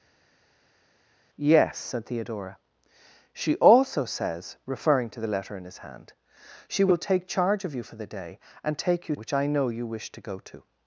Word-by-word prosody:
"Yes," 155 +2 +5
said 120 -3 -6
Theodora. 110 -5 -7 0.7
"She - - -1
also 240 - +7
says," 85 -6 -5
referring 135 -2 +1
to 115 - -12
the 115 - -3
letter 100 -1 -4
in 95 - -11
his 90 - -14
hand, - - -16 0.6
"she 195 - +2
will 185 -2 +4
take 185 +1 0
charge 190 +2 0
of 165 -6 -5
you 125 - -4
for 115 - -16
the 110 -1 -9
day, 95 -6 -11 0.2
and 150 -1 -3
take 175 -1 -1
you 150 - -1
which 110 +1 -11
I 140 0 +1
know 145 -3 +1
you 120 +1 -5
wish 110 -1 -8
to - - -14
go 95 -3 -8
to. - - -18
125 Hz, 180 wpm, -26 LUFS, 110-160 Hz, 0.7 s, also